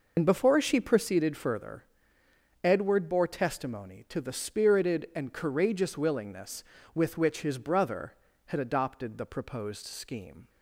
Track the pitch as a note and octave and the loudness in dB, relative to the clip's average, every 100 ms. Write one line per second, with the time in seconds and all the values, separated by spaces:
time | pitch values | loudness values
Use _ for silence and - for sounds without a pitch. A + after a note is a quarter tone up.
0 | _ - E3 F#3 B3+ D4 - B3+ - A3+ | _ 2 2 4 6 6 4 0 4 2
1 | - F3+ D3+ C#3+ C3+ A2 - - _ _ | 4 2 2 -2 -4 -4 -6 -16 _ _
2 | _ _ _ _ _ _ F3 G3 G3 G3+ | _ _ _ _ _ _ 2 4 4 0
3 | E3 F3+ - - F3 - C3 G#2+ G2 F#2 | 2 0 0 0 -2 -2 -8 -8 -10 -16
4 | - F3 B2+ - - G#3+ G#3+ G3+ F3+ E3 | -8 -6 -6 -8 -4 4 6 6 4 0
5 | - E3+ C3 - D#3+ C3+ G3+ F#3+ F#3 - | -2 -8 -8 -6 -4 0 0 2 -2 0
6 | D#3+ C3+ G#2 F#2+ F#2+ - - - - D#3+ | -2 -2 -6 -12 -12 -14 -16 -20 -8 -2
7 | D#3+ - D#3+ - D3+ C3 A#2 F#3 D#3+ F#2+ | -2 2 0 2 -4 -4 0 0 0 -4
8 | - _ _ _ - D3+ B2 C#3 C3 - | -10 _ _ _ -6 -4 -2 -2 -2 -4
9 | A#2+ G#2+ A2+ - - B2 G#2 G#2 - - | -10 -8 -8 -8 -8 -8 -8 -10 -12 -14
10 | - A#2+ F2 C#2 B2 _ | -10 -10 -10 -18 -20 _